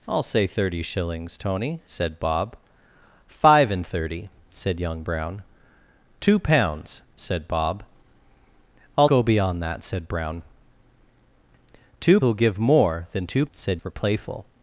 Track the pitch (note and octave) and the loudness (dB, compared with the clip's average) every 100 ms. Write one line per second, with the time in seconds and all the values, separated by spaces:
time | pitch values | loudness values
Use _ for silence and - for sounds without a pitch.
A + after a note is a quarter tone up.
0 | - F3 - A2+ G2 - F#2+ E2+ E2 G2 | -2 -4 0 0 0 -2 -2 -4 -6 -4
1 | E2+ E2 E2 - G2+ F#2+ B2+ D#3+ - - | -4 -6 -10 -8 -4 -4 -4 -8 -10 -4
2 | E2 D#2 E2 D#2+ G#2 - _ _ _ _ | -4 -4 -2 -2 -4 -10 _ _ _ _
3 | _ _ _ - D#3 D3+ B2+ F#2+ F2 F2 | _ _ _ 4 6 6 4 0 -4 -4
4 | D#2+ E2+ G2+ _ _ - G2+ F2 F2 D#2+ | -4 -6 -10 _ _ -6 -4 -2 -4 -4
5 | D#2+ D#2+ D#2+ G2+ - _ _ _ _ _ | -4 -4 -6 -10 -16 _ _ _ _ _
6 | _ _ - G#3 - D3+ F2+ D2+ - - | _ _ 2 2 4 2 2 -2 -10 -16
7 | _ - - F2 D#2 D#2+ D#2+ G2+ - _ | _ -12 -4 -4 -2 -2 -2 -4 -12 _
8 | _ _ _ _ _ _ _ _ _ - | _ _ _ _ _ _ _ _ _ 2
9 | D3 C3 A2+ G#2+ F#2+ F2 E2 E2 - F#2+ | 4 6 4 2 2 -2 -4 -6 -6 -6
10 | E2 E2+ D#2 E2+ - - _ _ _ _ | -4 -4 -4 -8 -12 -20 _ _ _ _
11 | _ _ _ _ _ _ _ - _ _ | _ _ _ _ _ _ _ -20 _ _
12 | - G3+ B2+ G#2+ A2+ G2 A#2 D3+ F#2+ E2 | 4 4 4 4 2 2 2 4 4 0
13 | E2 G2 F2+ C3 D3+ - - F2 F#2 - | -6 -6 -2 -2 -2 -4 -4 -4 -6 -4
14 | G#2 G#2+ - - - _ | -2 -2 -4 -12 -14 _